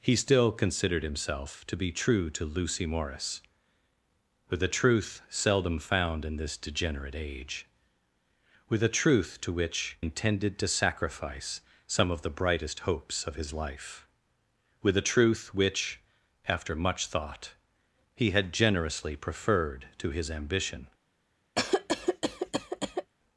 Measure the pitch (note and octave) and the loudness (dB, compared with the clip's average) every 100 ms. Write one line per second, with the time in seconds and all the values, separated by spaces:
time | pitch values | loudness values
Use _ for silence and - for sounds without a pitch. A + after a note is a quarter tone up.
0 | - A#2 - C3 A#2+ A2 G2 - F#2+ E2+ | 4 2 6 6 6 4 0 2 0 0
1 | D2+ D2 - C#2+ C2+ - - E2+ F#2 - | 0 -4 -4 -4 -6 -12 -8 -4 -4 0
2 | - A2 E2 - D#2 D#2+ F2 - E2 D#2+ | 2 2 2 -4 -4 -2 -2 -2 -2 -2
3 | D2+ C2+ - - _ _ _ _ _ _ | -2 -6 -8 -10 _ _ _ _ _ _
4 | _ _ _ _ _ F2 F#2 - B2+ A2+ | _ _ _ _ _ -2 0 2 4 4
5 | - - - - A2 G2 F2+ E2 - F#2+ | 0 -12 -10 0 2 2 2 -2 0 2
6 | F2 D#2+ D#2 D2+ D2+ - - D2 E2+ C#2+ | 2 -2 -4 -4 -6 -6 -6 -2 -2 -4
7 | C#2 D2 D2+ C2 C2+ - - _ _ _ | -8 -8 -8 -10 -10 -12 -12 _ _ _
8 | _ _ _ _ _ _ _ A2+ A2 - | _ _ _ _ _ _ _ 2 2 2
9 | E3 B2 F2 - - F2 E2+ - - - | 4 4 2 -6 -4 -2 0 -2 -6 -6
10 | E2 - A2 G2+ G#2 F#2+ F#2+ - F#2+ - | -6 -2 0 0 -2 -2 -2 2 0 0
11 | D#2+ - D2 C#2+ - - _ _ - - | -6 -4 -10 -8 -10 -12 _ _ -4 2
12 | F#2 E2 E2+ D2+ F2+ E2+ D2+ - - D2+ | 2 2 -4 0 2 2 -2 -4 -2 -2
13 | - - - D2 D2+ D#2 D2+ C2 - - | -4 -8 -6 -6 -6 -6 -6 -8 -14 -16
14 | - _ _ _ _ _ _ _ G#2 F#2+ | -20 _ _ _ _ _ _ _ 4 4
15 | - - A#2 A2 - F#2+ G2 - - - | 4 6 6 4 -2 2 2 2 -6 -8
16 | _ _ _ _ - F2 - D#2+ F2+ - | _ _ _ _ -2 -2 -2 0 0 0
17 | - D#2+ D2+ - - - _ _ _ _ | -2 -4 -4 -10 -16 -18 _ _ _ _
18 | _ - A#2 G2 F2+ E2 A2+ F#2 D#2+ - | _ -2 2 2 2 2 4 4 0 -4
19 | D#2 D2 - D2+ - G2 D2+ C2+ - - | -6 -6 -6 -4 2 2 2 -6 -14 -6
20 | F2+ D#2 D2+ D#2 D2 F#2 - C2 C2 _ | -4 -2 -4 -6 -2 -2 -2 -8 -16 _
21 | _ _ _ _ _ - - - - E4 | _ _ _ _ _ -4 0 0 0 -2
22 | - - - - - - - - - - | 0 -2 -6 -4 -4 -4 -6 -8 -6 -6
23 | - _ _ | -8 _ _